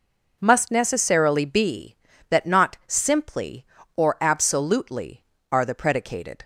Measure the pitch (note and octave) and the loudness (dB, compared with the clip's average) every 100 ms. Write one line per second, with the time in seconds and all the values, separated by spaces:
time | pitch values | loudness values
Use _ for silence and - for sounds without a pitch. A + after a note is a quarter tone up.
0 | _ _ _ _ G3+ B3 - A#3 A#3+ B3 | _ _ _ _ 2 4 2 -2 0 -2
1 | - E3+ D#3 D3 C#3+ G3+ G#3 A2 A2+ _ | 2 4 4 2 0 0 0 -4 -12 _
2 | _ _ _ A3 E3+ F#3 F3 - _ - | _ _ _ -2 2 2 2 -2 _ -4
3 | - D4+ D4+ - E2+ A#2+ _ _ - - | 0 -2 -2 -8 -8 -12 _ _ -12 -2
4 | D#3 - D#3 D3+ - C#3+ D3 A#3+ - B2 | 0 2 0 0 0 -2 -2 -2 -4 -10
5 | D2 - _ _ _ C3 B2 A#2+ D#3 C3 | -10 -16 _ _ _ -2 -2 -2 -2 -2
6 | - F#2+ - - | -4 -12 -10 -16